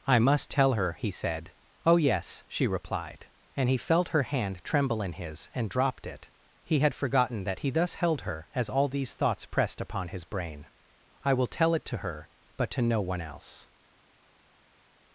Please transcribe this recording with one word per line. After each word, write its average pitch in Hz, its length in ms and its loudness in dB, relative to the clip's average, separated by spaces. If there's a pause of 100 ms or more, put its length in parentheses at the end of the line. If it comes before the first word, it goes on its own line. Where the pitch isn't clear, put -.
"I 131 100 6
must 135 320 4
tell 135 240 4
her," 95 200 2
he 104 180 -4
said. 82 400 -4 (340)
"Oh 170 120 6
yes," 123 500 2
she - 180 0
replied; 92 640 -4 (280)
and 127 140 0
he 131 80 4
felt 165 300 2
her 147 160 2
hand 101 400 -2
tremble 131 400 2
in 90 100 -4
his, 80 400 -6
and 113 160 -2
dropped 127 380 -2
it. - 240 -12 (320)
He 117 160 0
had 147 160 2
forgotten 123 480 0
that 95 160 -2
he 139 100 -2
thus 160 260 0
held 160 260 0
her 80 340 -6
as 123 120 0
all 135 200 2
these 135 260 -4
thoughts 120 320 0
pressed - 340 0
upon 92 280 -4
his 85 160 -6
brain. 82 420 -6 (580)
"I 139 120 2
will 123 120 0
tell 165 280 2
it 156 100 -4
to 117 120 -4
her, 76 320 -6 (280)
but 123 140 -2
to 127 100 -2
no 117 180 2
one 90 220 -2
else. - 460 -8 (1500)